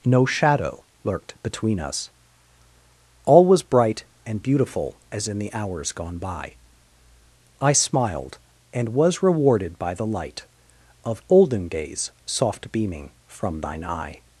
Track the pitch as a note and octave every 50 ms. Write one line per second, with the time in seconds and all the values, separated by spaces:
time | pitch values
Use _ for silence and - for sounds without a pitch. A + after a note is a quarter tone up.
0 | - B2+ B2+ B2+ C3 C3 - - - D3+ D3 C#3 F2 C2+ B1 - _ _ _ _
1 | _ G#2+ F#2+ E2 _ - - _ - G#2+ - - - A2 G#2+ F2+ D#2 C#2 - -
2 | - - _ _ _ _ _ _ _ _ _ _ _ _ _ _ _ _ _ _
3 | _ _ _ _ _ - C#3 E3+ F#3 F3+ F#3+ F3 - _ - B2 A#2 A2 A2 -
4 | - _ _ _ _ A2+ G#2+ G#2 - B2+ C#3 C#3 B2+ - - F#2 D2 C2 - _
5 | _ _ - G#2 G2+ A2 G2+ G#2 G#2 - - A2 G#2+ G2 F#2 D#2+ C#2+ - - -
6 | E2+ E2+ F2 E2+ F#2 F#2+ F2 D2+ C#2 - _ _ _ _ _ _ _ _ _ _
7 | _ _ _ _ _ _ _ _ _ _ _ _ C3+ C#3+ C#3+ - - - - C3+
8 | B2 G#2+ E2+ C#2 C2 C2 - - _ _ _ _ _ _ - B2 A#2+ A2+ A2+ C3+
9 | D#3 F3+ F3 - - F#3+ F3 D#3 C#3+ C#3 A#2+ G#2 F#2+ E2+ E2+ _ F2 F2 F2+ -
10 | A2+ A2 G#2+ F#2 D#2 C#2+ - - - _ _ _ _ _ _ _ _ _ _ _
11 | _ A#2 A2+ - _ - F#3+ F#3+ G3 C#3+ B2 G2+ F2+ E2+ E2 D#2+ D2+ C2+ - -
12 | - - _ _ _ - - - C3 A2 G2 - - G#2+ - A2 A2 G2 E2+ D2+
13 | C#2 C2 _ _ _ _ - - - G2 D#2+ D#2 D2+ D2 D#2+ D#2+ E2+ E2+ E2+ E2
14 | D2+ D2 B1+ - _ _ _ _